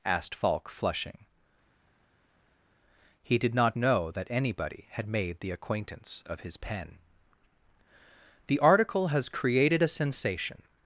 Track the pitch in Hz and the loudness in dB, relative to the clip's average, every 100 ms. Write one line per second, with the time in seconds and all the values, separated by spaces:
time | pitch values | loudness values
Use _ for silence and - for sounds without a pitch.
0 | 95 90 - - 101 78 - - 90 - | 0 -2 -2 0 0 0 -4 -2 -2 -2
1 | - - - _ _ _ _ _ _ _ | -8 -12 -20 _ _ _ _ _ _ _
2 | _ _ _ _ _ _ _ _ _ _ | _ _ _ _ _ _ _ _ _ _
3 | _ _ - 120 123 120 117 120 127 113 | _ _ 0 2 2 2 2 2 2 2
4 | 82 90 95 120 135 98 76 - - - | 0 -6 -4 -2 -2 -2 -6 -8 -10 -8
5 | 107 110 90 85 95 87 - 107 101 90 | -4 -2 -2 -4 -6 -8 -4 -4 -4 -12
6 | - - - 82 87 - - 104 82 - | -10 -10 -8 -8 -6 -8 -6 -8 -8 -16
7 | _ _ _ _ _ _ _ _ _ - | _ _ _ _ _ _ _ _ _ -20
8 | - - - _ - 143 147 196 220 196 | -20 -20 -20 _ -2 4 6 6 4 0
9 | 180 147 - - 127 123 147 165 160 - | 0 0 -2 -2 2 4 4 4 2 2
10 | 143 131 110 90 - - _ _ | 2 2 0 -2 -8 -10 _ _